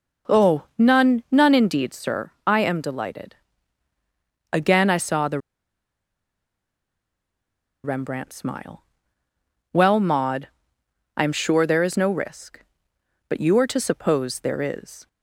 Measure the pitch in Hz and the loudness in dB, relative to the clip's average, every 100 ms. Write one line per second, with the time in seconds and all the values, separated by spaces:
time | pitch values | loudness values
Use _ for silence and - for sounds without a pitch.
0 | _ _ - 214 196 151 - - 233 262 | _ _ 0 4 4 2 -6 0 4 4
1 | 262 240 _ 262 294 269 214 147 127 - | 4 0 _ 2 4 4 2 0 -4 -8
2 | - 104 - _ - 214 208 170 147 131 | -6 -6 -8 _ -2 0 0 -2 -6 -8
3 | 107 - - _ _ _ _ _ _ _ | -10 -10 -18 _ _ _ _ _ _ _
4 | _ _ _ _ _ 165 156 185 196 180 | _ _ _ _ _ -2 2 2 2 0
5 | - 156 147 147 _ _ _ _ _ _ | -2 -2 -2 -6 _ _ _ _ _ _
6 | _ _ _ _ _ _ _ _ _ _ | _ _ _ _ _ _ _ _ _ _
7 | _ _ _ _ _ _ _ _ 139 131 | _ _ _ _ _ _ _ _ -8 -6
8 | 131 131 - - 127 - - - _ _ | -6 -8 -10 -10 -10 -10 -14 -20 _ _
9 | _ _ _ _ _ _ _ 170 185 214 | _ _ _ _ _ _ _ 2 4 4
10 | 185 143 131 131 139 _ _ _ _ _ | 2 0 0 -4 -8 _ _ _ _ _
11 | _ - 151 151 - 160 160 160 180 190 | _ -4 -2 -2 0 2 2 0 0 0
12 | 190 175 - - - - _ _ _ _ | -2 -2 -8 -12 -20 -20 _ _ _ _
13 | _ _ _ - 156 214 262 262 - - | _ _ _ -4 2 2 0 -2 -4 -2
14 | - 147 127 - 135 143 143 - - - | 0 0 -2 -6 -6 -4 -6 -8 -14 -20
15 | - _ | -20 _